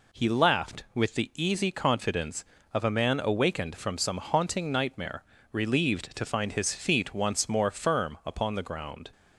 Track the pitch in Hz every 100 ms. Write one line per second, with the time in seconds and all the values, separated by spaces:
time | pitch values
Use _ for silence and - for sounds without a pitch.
0 | _ - 113 120 165 110 78 - - 120
1 | 113 - 110 - 170 196 196 - 143 117
2 | - 90 76 - - - _ 110 110 107
3 | 120 139 - 104 156 180 85 - 107 87
4 | - 90 - 156 175 190 165 131 135 -
5 | 85 - _ - _ 107 110 135 165 95
6 | - - 113 110 104 104 101 - - 143
7 | - 101 104 101 - 110 101 - 165 151
8 | 85 76 - - 107 101 90 80 - -
9 | 85 _ _